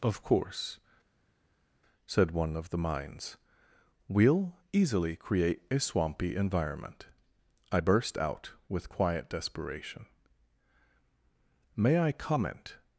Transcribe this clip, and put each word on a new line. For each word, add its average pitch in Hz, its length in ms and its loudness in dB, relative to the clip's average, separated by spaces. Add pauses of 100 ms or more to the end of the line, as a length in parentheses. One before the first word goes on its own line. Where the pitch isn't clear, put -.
"Of 113 200 -2
course," - 560 -2 (1300)
said 85 260 4
one 80 240 -2
of 80 140 -8
the 85 120 -2
Minds, 73 540 -6 (720)
"we'll 151 480 4 (160)
easily 104 420 2
create 87 560 0
a 135 80 0
swampy 82 560 -2
environment" 85 720 -4 (680)
I 90 60 2
burst 92 400 2
out - 380 -6 (160)
with 90 180 -4
quiet 85 400 -2
desperation: 78 800 -8 (1700)
"May 127 240 4
I 156 120 2
comment?" - 640 -4 (220)